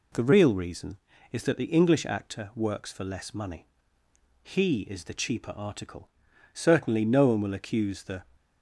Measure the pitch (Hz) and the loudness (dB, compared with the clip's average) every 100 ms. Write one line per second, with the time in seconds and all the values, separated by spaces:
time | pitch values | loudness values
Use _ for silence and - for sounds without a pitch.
0 | _ - 120 202 156 95 87 85 80 101 | _ -2 4 6 6 4 -4 -8 -12 -14
1 | _ _ _ 120 - 127 127 160 175 156 | _ _ _ -6 -4 -4 0 4 4 4
2 | - 104 - - 104 113 110 104 - - | 0 -6 -8 -12 -12 -4 -4 -4 -10 -10
3 | 95 95 - 107 98 85 _ _ _ _ | -8 -8 -10 -10 -10 -12 _ _ _ _
4 | _ _ _ _ - 180 190 120 - 95 | _ _ _ _ -6 -2 0 0 -4 -12
5 | - - - 113 - - 104 - - - | -12 -8 -6 -6 -8 -10 -10 -12 -16 -16
6 | - _ _ _ _ - - 170 - 110 | -20 _ _ _ _ -2 4 4 4 0
7 | 110 135 139 107 101 98 - 113 101 92 | 4 6 4 4 -2 -6 -4 -2 -2 -6
8 | - 92 _ _ _ _ | -10 -12 _ _ _ _